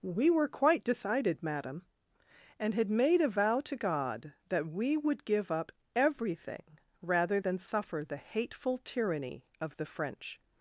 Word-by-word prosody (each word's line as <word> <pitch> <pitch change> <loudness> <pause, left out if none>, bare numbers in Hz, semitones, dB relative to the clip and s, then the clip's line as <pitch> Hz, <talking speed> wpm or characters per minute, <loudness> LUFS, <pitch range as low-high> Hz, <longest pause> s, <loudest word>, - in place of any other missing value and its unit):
We 210 - +3
were 315 -3 +5
quite 300 +4 +4
decided, 235 - 0
madam, 150 +1 -5 0.7
and 215 0 0
had 225 -1 +1
made 275 +11 +5
a 305 - +5
vow 215 +1 +3
to 290 -1 -5
God 155 - -2 0.2
that 170 -4 0
we 225 - 0
would 300 -1 -1
give 210 -4 +1
up 160 0 -2 0.2
everything 235 - 0 0.4
rather 175 +3 +2
than 185 -2 0
suffer 180 -6 -3
the 145 - -6
hateful 250 - -3
tyranny 160 - -3 0.2
of 160 -2 -6
the 155 - -4
French. - - -7
210 Hz, 155 wpm, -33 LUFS, 165-255 Hz, 0.7 s, were